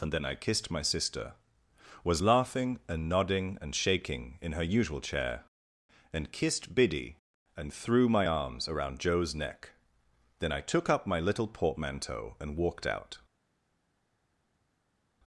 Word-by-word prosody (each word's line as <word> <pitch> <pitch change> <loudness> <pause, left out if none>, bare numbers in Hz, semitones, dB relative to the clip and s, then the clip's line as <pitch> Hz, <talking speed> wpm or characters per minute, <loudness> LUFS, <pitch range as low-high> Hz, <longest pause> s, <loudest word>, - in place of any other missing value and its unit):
and 75 - -3
then 80 -4 -1
I 65 - -2
kissed 110 0 0
my 80 -2 -2
sister 75 - 0 0.7
was 85 0 +2
laughing 125 +3 +4
and 80 -1 -4
nodding 95 +1 +1
and 75 -1 -8
shaking 80 -7 0
in 85 -2 -5
her 85 +1 -2
usual 85 - +1
chair, 60 - -2 0.7
and 80 -2 -4
kissed 160 -1 -1
Biddy, 120 - +3 0.4
and 75 0 -8
threw 120 +7 +4
my 105 -6 +4
arms 65 -5 -1
around 70 -4 -4
Joe's 85 0 +2
neck. 75 -1 -7 0.7
Then - - 0
I - - -1
took - - 0
up - - +3
my 85 -4 +1
little 105 +5 +1
portmanteau 70 -10 -4
and 75 +1 -7
walked 85 -1 -1
out. - - -4
85 Hz, 140 wpm, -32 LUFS, 75-105 Hz, 0.7 s, laughing